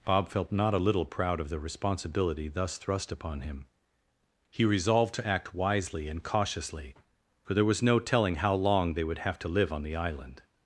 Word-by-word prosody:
Bob 95 -1 +3
felt 95 0 -3
not 105 +1 +2
a 100 - +3
little 100 +2 +2
proud 90 -2 -2
of 80 -3 -5
the 80 - -5
responsibility 85 -1 -2
thus 90 +4 -3
thrust 95 0 -3
upon 75 -4 -7
him. 70 0 -10 0.8
He 115 - +2
resolved 110 +3 +4
to 125 -3 -4
act 95 -2 -1
wisely 90 -4 -1
and 80 +2 -7
cautiously, - - -3 0.5
for - - -3
there 105 +1 +5
was 110 -1 +2
no 120 -1 +6
telling 110 -8 +2
how 105 0 +2
long 95 -3 +3
they 85 +1 -1
would 80 0 -4
have 90 -1 -3
to - - -6
live 90 0 +2
on 75 -1 -5
the 75 +2 -6
island. 70 -7 -6
90 Hz, 195 wpm, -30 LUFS, 80-100 Hz, 0.8 s, no